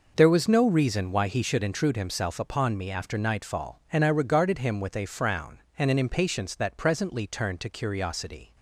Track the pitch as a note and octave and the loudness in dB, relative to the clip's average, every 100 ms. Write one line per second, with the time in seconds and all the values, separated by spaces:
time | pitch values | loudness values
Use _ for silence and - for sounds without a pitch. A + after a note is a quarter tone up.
0 | _ - D#3+ E3+ - A3 A#3+ D#3+ C#3 G#2 | _ 6 8 8 4 4 6 4 2 0
1 | F#2 G2 G2+ B2+ - B2 G2+ - D3+ A2+ | 0 0 2 0 0 0 -2 0 0 0
2 | F#2+ - F2+ - - C#3+ C3 G2+ F#2+ F#2 | -4 -2 -4 -4 -4 -2 0 -2 -4 -6
3 | - A2 A2 G#2+ - E2+ C#2+ - _ D#3+ | -4 -2 -2 -2 -4 -6 -6 -14 _ 2
4 | D#3 D3+ B2+ D#3 F3+ D3+ B2+ G#2 G2 A2 | 2 2 2 2 2 0 -2 -2 -4 -4
5 | G2 - A#2 F#2 - - _ - C#3+ C3+ | -6 -2 -2 -2 -6 -18 _ -2 0 2
6 | B2+ - F3+ - F#2+ - G2+ - D#3+ D#3+ | 0 -2 -2 -4 -8 -6 -6 0 0 0
7 | F#3+ A#2+ G2+ - G#2+ F2+ A2 - G#2+ G2 | -4 -6 -8 -4 -6 -4 -10 -8 -6 -4
8 | F2+ E2 D#2+ D2+ B1 _ | -4 -6 -10 -14 -18 _